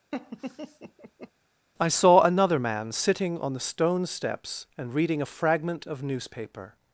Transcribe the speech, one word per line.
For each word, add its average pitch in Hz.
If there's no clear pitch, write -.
I 165
saw 180
another 180
man 113
sitting 175
on 139
the 131
stone 180
steps -
and 123
reading 156
a 135
fragment 165
of 143
newspaper. 117